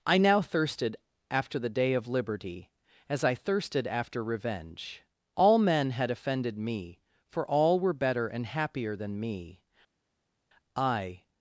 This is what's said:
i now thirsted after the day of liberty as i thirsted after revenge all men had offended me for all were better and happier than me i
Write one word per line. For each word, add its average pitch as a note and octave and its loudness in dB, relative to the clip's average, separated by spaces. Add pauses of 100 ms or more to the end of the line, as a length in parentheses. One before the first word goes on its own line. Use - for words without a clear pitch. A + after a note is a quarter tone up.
i E3+ 6
now G3 6
thirsted D3 -2 (320)
after C3 -2
the A#2 -2
day B2+ 2
of A#2+ -2
liberty G#2 -6 (360)
as C#3+ -2
i B2+ 4
thirsted G3 -2
after A#2 -4
revenge G#2 -6 (320)
all G#3+ 6
men D#3 2
had B2 -2
offended B2 -2
me G#2+ -6 (280)
for D#3 -6
all D#3 4
were F3+ 0
better B2+ 0
and A#2 -6
happier B2+ -4
than G#2 -6
me F#2 -8 (1120)
i G#2+ -2 (180)